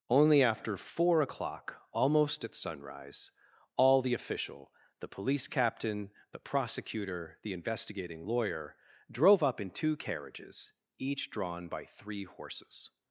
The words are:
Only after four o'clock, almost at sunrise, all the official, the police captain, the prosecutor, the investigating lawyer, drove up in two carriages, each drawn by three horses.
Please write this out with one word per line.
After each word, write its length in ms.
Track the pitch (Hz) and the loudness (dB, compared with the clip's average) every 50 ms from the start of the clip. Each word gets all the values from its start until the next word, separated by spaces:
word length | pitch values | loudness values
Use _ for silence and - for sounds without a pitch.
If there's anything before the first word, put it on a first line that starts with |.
| _ _ | _ _
Only 340 | 117 139 151 156 151 143 131 | 6 8 8 8 8 8 8
after 340 | 117 110 - - 117 98 | 6 4 0 -2 -4 -4
four 440 | 90 - - - - 170 175 170 160 | -4 -6 -10 0 2 4 4 6 4
o'clock, 640 | - - - - 87 76 76 76 _ - - - - _ - | 2 0 -2 -4 -4 -4 -4 -6 _ -14 -14 -14 -20 _ 0
almost 500 | 113 123 143 151 151 151 147 - - - | 2 2 4 6 4 4 2 0 -6 -6
at 100 | 110 - | -8 -8
sunrise, 800 | - - 90 80 71 71 69 69 69 69 69 69 - - - _ _ _ _ _ _ _ _ _ | -6 -6 -6 -6 -6 -8 -10 -10 -10 -12 -12 -12 -12 -12 -14 _ _ _ _ _ _ _ _ _
all 240 | - 131 131 135 135 | 4 6 6 6 4
the 140 | 123 127 120 | 4 0 -2
official, 580 | - - - 104 - - - 71 71 67 _ _ _ _ _ _ _ | -2 -2 -6 -4 -4 -4 -8 -10 -14 -16 _ _ _ _ _ _ _
the 80 | - | -12
police 400 | - - - 98 123 143 139 - | -10 -8 -4 0 0 0 0 -2
captain, 640 | - - 139 123 113 - - - 113 104 104 101 98 _ - _ _ | -2 0 2 2 2 0 -2 -4 -2 -2 -2 -6 -8 _ -20 _ _
the 80 | - - | -18 -16
prosecutor, 1000 | _ - - 139 127 117 - - - - - 110 101 95 92 87 82 82 - _ | _ -2 -2 -2 -2 -2 -6 -10 -8 -6 -6 -6 -4 -4 -6 -6 -8 -10 -14 _
the 100 | _ 110 | _ -6
investigating 720 | 95 87 82 113 113 117 - - 101 98 87 80 82 80 82 | -6 -4 -4 -4 -4 -4 -6 -8 -8 -8 -6 -6 -8 -8 -4
lawyer, 520 | 98 117 123 113 101 85 80 76 73 - _ _ _ - - _ _ | -2 0 0 0 -2 -4 -6 -8 -10 -14 _ _ _ -20 -20 _ _
drove 320 | 117 117 143 190 208 160 | -2 4 6 6 8 6
up 180 | 156 135 120 - | 4 0 0 -2
in 100 | 101 92 | -6 -6
two 260 | - - 160 156 151 | -4 -2 0 0 -2
carriages, 760 | 143 - - 87 76 71 69 - - - - - - - - _ _ _ _ _ _ | -2 -4 -4 -4 -4 -6 -10 -12 -14 -12 -12 -10 -12 -12 -14 _ _ _ _ _ _
each 320 | 131 139 143 135 - - | -6 -4 -4 -6 -8 -6
drawn 380 | - 110 95 87 87 87 87 82 | -4 -4 -2 -2 -2 -6 -6 -6
by 160 | 85 78 73 | -6 -8 -8
three 400 | - - - 104 104 104 101 98 | -10 -18 -14 -10 -8 -6 -6 -8
horses. 680 | 90 - - 76 73 - - - _ - - - - _ _ _ _ | -10 -12 -12 -12 -10 -10 -12 -12 _ -14 -14 -14 -14 _ _ _ _